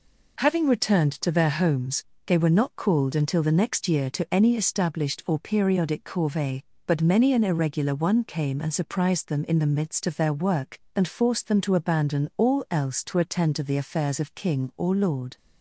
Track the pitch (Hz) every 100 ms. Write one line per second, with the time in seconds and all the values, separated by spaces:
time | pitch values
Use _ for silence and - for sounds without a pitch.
0 | _ _ _ - 277 330 302 233 - 196
1 | 147 - 180 160 160 147 180 135 127 -
2 | - - - 175 165 170 254 - - 156
3 | 135 151 147 175 151 160 226 - - 151
4 | 135 - 170 185 226 233 - - 175 156
5 | 143 - - 156 - 208 190 185 156 151
6 | - 180 156 151 139 131 _ - - 160
7 | 165 196 269 254 208 165 160 151 143 139
8 | 165 226 226 165 143 135 156 - - -
9 | 180 180 - 143 151 165 151 147 160 -
10 | 180 151 156 147 185 160 131 - - -
11 | 180 - 240 233 - 208 190 180 170 160
12 | 147 143 147 - 233 277 - 160 135 127
13 | - 180 170 - 160 147 139 139 135 165
14 | 143 139 147 - 185 139 131 - 175 196
15 | 196 135 127 - _ _